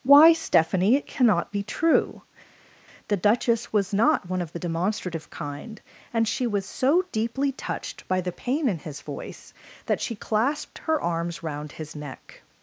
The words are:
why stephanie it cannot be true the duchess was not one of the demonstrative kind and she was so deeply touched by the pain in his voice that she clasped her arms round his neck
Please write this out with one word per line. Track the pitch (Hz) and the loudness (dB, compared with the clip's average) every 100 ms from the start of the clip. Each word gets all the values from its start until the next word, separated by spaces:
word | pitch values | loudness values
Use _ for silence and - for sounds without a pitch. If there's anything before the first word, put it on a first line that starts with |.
why | 247 285 320 | 8 8 8
stephanie | 330 - 165 160 175 190 | 6 4 2 4 0 2
it | 277 - | 2 0
cannot | - 240 170 - | 2 4 4 0
be | 202 | -6
true | 196 - 330 254 98 190 _ _ - - - _ - - - | -6 0 4 4 2 -10 _ _ -20 -20 -20 _ -20 -20 -4
the | 196 | 0
duchess | 208 240 - 233 - | 2 2 0 -2 0
was | 208 196 | -2 0
not | 196 254 294 165 | 2 2 0 -2
one | 185 | -4
of | 165 | -4
the | 165 | -4
demonstrative | 170 165 185 - 180 160 - | -4 0 -2 -2 -6 -6 -8
kind | - 147 143 - - _ - - | -8 -8 -6 -10 -12 _ -20 -6
and | 233 226 | -2 -2
she | - 240 | -2 -2
was | 202 | -2
so | - - 254 339 359 | -4 -2 2 2 0
deeply | 220 226 - 277 | -2 -2 -2 -2
touched | - - 160 - - - | -2 -6 -6 -8 -14 -2
by | 185 | -2
the | 175 | -2
pain | 175 - 285 285 | -6 -2 0 0
in | 170 | -2
his | 156 139 | -6 -8
voice | - 139 92 - - - - - - | -8 -6 -8 -10 -18 -20 -20 -16 -4
that | 196 | -4
she | - 220 | -2 -8
clasped | - 214 254 302 - - | -2 0 0 -2 -10 -10
her | - 320 | -2 -2
arms | 170 165 170 170 | 0 -2 -4 -6
round | 160 147 151 | -6 -6 -8
his | - 151 147 | -8 -8 -6
neck | 147 123 - - _ _ | -8 -10 -16 -20 _ _